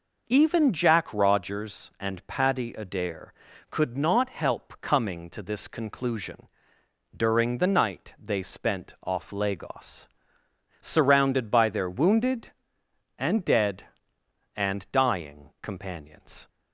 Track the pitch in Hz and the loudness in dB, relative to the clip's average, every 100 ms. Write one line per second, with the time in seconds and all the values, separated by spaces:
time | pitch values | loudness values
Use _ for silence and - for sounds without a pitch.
0 | _ _ _ 262 302 339 294 170 170 165 | _ _ _ 4 4 4 2 4 4 4
1 | - 104 98 101 95 101 107 - - _ | 2 2 4 4 0 -6 -6 -12 -18 _
2 | 98 92 - - 135 131 117 - 95 95 | -6 -6 -8 0 0 0 -6 -8 -6 -4
3 | 90 80 - _ - - _ - 147 123 | -4 -6 -14 _ -20 -20 _ -2 -2 0
4 | 156 214 254 - 151 120 _ - - 139 | 2 2 0 -2 -2 -2 _ -16 0 2
5 | 110 85 85 - 92 104 - - 110 - | 2 -4 -8 -10 -6 -6 -6 -8 -8 -4
6 | 127 110 92 - - _ _ _ _ _ | -4 -4 -6 -12 -18 _ _ _ _ _
7 | _ - 113 113 117 120 185 190 110 87 | _ -2 2 2 2 0 2 2 0 -4
8 | - - 107 98 92 - 117 98 87 - | -18 -18 -4 -4 -4 -4 -4 -4 -8 -10
9 | - 92 - 101 104 98 - - - - | -4 -4 -4 -4 -2 -2 -10 -14 -16 -18
10 | - _ _ _ _ _ _ _ - 165 | -20 _ _ _ _ _ _ _ -2 2
11 | 135 139 139 131 110 117 113 101 92 92 | 6 4 4 0 2 2 4 0 -4 0
12 | 170 220 254 254 - _ _ _ _ _ | 2 2 0 -4 -10 _ _ _ _ _
13 | _ _ 135 214 175 120 104 98 - _ | _ _ -2 -2 2 2 2 -4 -18 _
14 | _ _ _ _ _ - 98 98 - 131 | _ _ _ _ _ -4 -4 -4 0 0
15 | 131 95 73 73 71 _ - 95 98 85 | 2 0 -6 -16 -20 _ -10 -8 -8 -10
16 | 73 78 - - - _ _ | -12 -20 -18 -18 -18 _ _